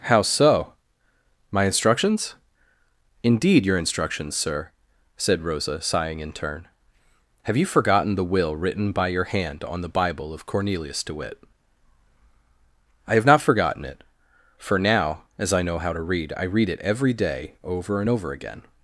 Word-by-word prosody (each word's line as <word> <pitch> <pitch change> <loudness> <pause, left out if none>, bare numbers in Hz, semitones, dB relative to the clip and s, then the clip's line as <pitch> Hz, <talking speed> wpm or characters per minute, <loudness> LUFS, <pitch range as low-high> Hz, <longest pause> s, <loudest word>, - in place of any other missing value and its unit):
"How - - +5
so? - - +4 0.8
My 100 -1 +2
instructions?" 120 - +2 0.9
"Indeed, 120 - +5
your 95 -1 +3
instructions, 80 -2 -3
sir," - - -2 0.4
said 80 - +1
Rosa, 80 -3 -3
sighing 80 -1 -2
in 75 0 -10
turn; 75 +4 -8 0.8
"have 110 - -2
you 170 +8 +2
forgotten 100 - +3
the 95 - -1
will 90 -4 0
written 100 +5 -3
by 90 -2 0
your 90 0 -1
hand 95 -4 -4
on 85 +2 -7
the 85 -1 -10
Bible 85 -4 -1
of 80 - -15
Cornelius 95 -8 -3
de - - -9
Witt? - - -11 1.6
I - - -2
have 110 +2 +4
not 150 +1 +9
forgotten - - +2
it; - - -14 0.5
for 100 - -1
now, 100 -6 +1
as - - -1
I 90 - +3
know 85 -1 -3
how 85 0 -3
to 80 - -6
read, 85 -2 -3
I - - -5
read 105 +4 +1
it - - -6
every 125 +6 +1
day 110 - -4
over 90 +3 -4
and 105 - 0
over 115 - -1
again. 70 - -12
95 Hz, 160 wpm, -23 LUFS, 85-105 Hz, 1.6 s, not